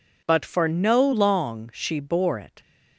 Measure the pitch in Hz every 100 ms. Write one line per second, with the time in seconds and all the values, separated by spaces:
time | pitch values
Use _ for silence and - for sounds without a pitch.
0 | _ _ - 160 - - 160 165 202 240
1 | 277 226 202 196 131 113 117 - - 156
2 | 143 170 185 113 - - _ _ _